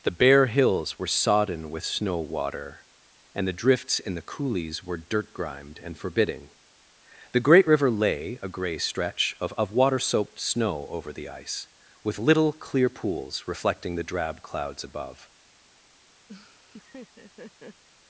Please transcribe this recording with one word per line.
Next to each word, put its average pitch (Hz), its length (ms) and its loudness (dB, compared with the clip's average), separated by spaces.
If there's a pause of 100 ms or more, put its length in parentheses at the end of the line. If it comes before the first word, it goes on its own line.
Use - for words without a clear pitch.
The - 80 2
bare 131 360 6
hills 107 500 2
were 92 160 -4
sodden 95 560 2
with 80 140 -6
snow 95 360 -2
water, 71 680 -6 (500)
and 95 120 0
the 90 140 -4
drifts 123 380 2
in 95 160 -6
the 82 80 -8
coulees 92 600 -6
were 85 220 -8
dirt 107 260 -2
grimed 73 520 -8
and 85 120 -8
forbidding. 85 540 -2 (840)
The 123 60 4
great 160 280 8
river 147 240 6
lay, 101 520 0
a 95 60 -6
gray 90 300 -4
stretch - 640 -2
of 90 160 -2
of 104 140 0
water 131 280 4
soaked - 400 -2
snow 82 480 -2
over 76 240 -6
the 71 160 -10
ice, - 400 -12 (340)
with - 160 -2
little, 151 360 4
clear 127 340 0
pools 80 580 -6
reflecting 90 500 -2
the 85 140 -4
drab 80 320 -4
clouds 71 440 -8
above. 67 440 -12 (2750)